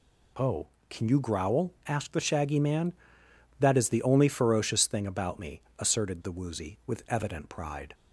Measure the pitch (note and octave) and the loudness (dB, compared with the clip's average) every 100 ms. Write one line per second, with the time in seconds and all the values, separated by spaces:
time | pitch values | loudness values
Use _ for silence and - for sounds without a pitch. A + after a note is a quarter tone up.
0 | _ _ _ - C3 D#2+ - _ _ - | _ _ _ -2 -2 -2 -6 _ _ -4
1 | A2 C#3+ A#2+ G2 F#2+ B2+ F3+ - - D3 | 2 2 2 0 2 0 -2 -8 -4 -4
2 | - E3+ - D3+ C#3+ D3 D3 D3+ E3+ - | -2 -4 0 0 2 2 2 0 -2 -6
3 | - - - - _ - C#3 C3 A2+ A2+ | -20 -20 -20 -20 _ 2 4 4 2 0
4 | B2+ C3+ C#3+ - A#2+ A2 G#2+ A2 - G#2+ | 4 6 4 4 2 2 2 0 0 0
5 | G2 F#2+ F#2 F2 D#2+ C#2 _ - - A#2 | -4 -4 -6 -6 -12 -12 _ -6 -2 0
6 | G2 E2+ F#2+ F2 F2+ D#2+ D#2 - - A2+ | -2 -4 -8 -8 -8 -8 -12 -12 -8 -8
7 | - A#2 G2+ E2 D2+ - D#2 D2 C#2+ - | -4 -4 -4 -8 -12 -12 -10 -10 -12 -20
8 | _ | _